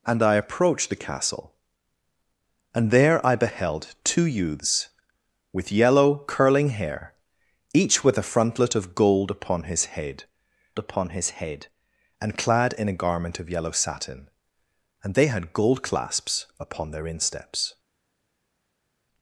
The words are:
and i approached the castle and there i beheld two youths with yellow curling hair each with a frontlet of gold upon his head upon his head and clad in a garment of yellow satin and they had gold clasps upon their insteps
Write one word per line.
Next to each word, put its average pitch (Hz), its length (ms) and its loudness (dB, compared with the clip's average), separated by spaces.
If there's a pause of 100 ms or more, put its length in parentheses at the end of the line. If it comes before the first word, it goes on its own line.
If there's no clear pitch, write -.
and 117 180 2
i 107 120 6
approached - 540 0
the 101 60 -2
castle - 580 -8 (1200)
and 117 160 2
there 143 340 6
i 123 120 4
beheld 90 580 -4 (100)
two - 200 2
youths 90 640 -2 (640)
with 92 180 -6
yellow 139 540 4
curling 139 440 2
hair 87 440 -8 (580)
each - 320 2
with 131 140 4
a 104 60 0
frontlet 117 500 2
of 92 220 -4
gold 98 340 4
upon 90 340 -4
his 85 220 -4
head 71 380 -10 (540)
upon 95 320 -6
his 87 200 -6
head 76 360 -10 (540)
and 110 160 -6
clad 120 380 2
in 104 160 -2
a 90 100 -6
garment 87 400 -2
of 82 80 -10
yellow 82 240 -4
satin 69 560 -6 (760)
and 98 120 -6
they 147 140 4
had 92 260 -6
gold 120 280 2
clasps - 640 -4 (140)
upon - 300 -8
their 78 180 -8
insteps - 640 -6 (1500)